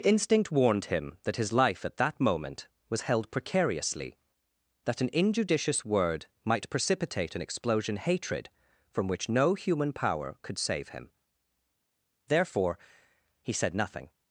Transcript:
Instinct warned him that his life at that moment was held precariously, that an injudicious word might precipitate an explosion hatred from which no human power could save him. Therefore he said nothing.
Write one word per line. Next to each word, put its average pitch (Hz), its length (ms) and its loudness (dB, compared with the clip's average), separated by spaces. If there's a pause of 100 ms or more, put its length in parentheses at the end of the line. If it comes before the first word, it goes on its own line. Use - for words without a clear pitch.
Instinct 214 500 4
warned 123 340 4
him 78 380 -2
that 107 140 -2
his 107 140 -2
life 117 320 2
at - 140 -6
that 147 220 0
moment 78 480 0 (220)
was 113 120 -2
held 113 300 0
precariously, 95 840 -2 (680)
that - 160 -2
an 127 100 0
injudicious 185 720 0
word 90 440 0 (160)
might 113 260 0
precipitate 131 640 -2
an 90 60 -2
explosion 110 560 -2
hatred 165 520 -4 (420)
from 98 160 -2
which 92 220 -2
no 131 260 4
human 147 380 -2
power 80 480 -4
could - 160 -10
save 78 320 -4
him. 64 200 -14 (1160)
Therefore 110 500 0 (640)
he 120 120 -6
said 92 200 -2
nothing. 92 360 -4 (220)